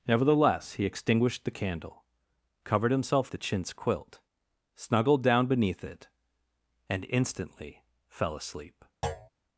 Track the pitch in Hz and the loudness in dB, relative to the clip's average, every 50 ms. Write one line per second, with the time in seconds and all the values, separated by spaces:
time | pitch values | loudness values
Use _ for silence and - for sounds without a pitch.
0 | _ - 117 117 131 143 151 151 151 127 87 82 - - - - 101 92 - - | _ 2 2 4 4 4 4 6 4 4 2 0 -6 -12 -6 -4 -4 -2 -4 -2
1 | - - 113 113 120 123 - - _ 123 - - 104 95 87 82 - - - - | 0 2 2 4 2 0 -2 -4 _ -8 -6 -4 -6 -6 -6 -6 -8 -12 -18 -20
2 | _ _ _ _ _ _ _ _ _ _ _ _ _ - - 104 110 117 131 135 | _ _ _ _ _ _ _ _ _ _ _ _ _ 0 0 2 2 2 0 0
3 | 123 - 151 139 123 - - - - - 107 95 82 - - - - 123 101 73 | 0 2 0 0 0 0 -8 -10 -6 -4 -4 -4 -4 -6 -12 -4 -2 -2 -2 -2
4 | - _ - - _ _ _ _ _ _ _ _ _ _ _ - - - 117 110 | -4 _ -20 -20 _ _ _ _ _ _ _ _ _ _ _ -20 -4 0 0 2
5 | 113 135 147 135 123 127 120 120 127 127 135 123 110 95 87 - - 80 - - | 4 4 2 4 4 4 4 4 4 2 2 2 2 0 -2 -4 -10 -14 -14 -18
6 | - _ _ _ _ _ _ _ _ _ _ _ _ _ _ _ _ _ 101 95 | -20 _ _ _ _ _ _ _ _ _ _ _ _ _ _ _ _ _ -6 -6
7 | 92 - - 127 127 - - - 92 - - - 76 73 - _ _ _ _ _ | -4 -2 -2 -2 -2 -2 -4 -10 -10 -12 -12 -18 -18 -18 -18 _ _ _ _ _
8 | _ _ - - 104 82 76 73 - - - 76 73 - _ _ - _ _ _ | _ _ -6 -6 -4 -4 -4 -8 -12 -12 -14 -14 -16 -16 _ _ -20 _ _ _
9 | - - - - - _ _ _ _ _ _ | -6 -6 -6 -10 -18 _ _ _ _ _ _